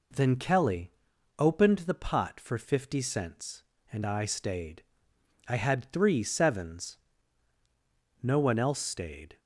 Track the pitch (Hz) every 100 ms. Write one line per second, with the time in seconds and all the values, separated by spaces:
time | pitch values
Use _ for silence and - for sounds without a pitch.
0 | _ - 131 127 - 185 143 87 87 _
1 | _ _ _ - 151 160 208 196 170 -
2 | - 139 95 - - 117 - 135 127 143
3 | 123 113 82 - - - _ _ _ 107
4 | 104 104 107 - 107 90 80 78 _ _
5 | _ _ _ _ - 120 117 131 - 170
6 | 208 139 - - 160 101 82 85 - -
7 | _ _ _ _ _ _ _ _ _ _
8 | _ _ 120 143 139 113 131 139 - -
9 | 82 71 80 -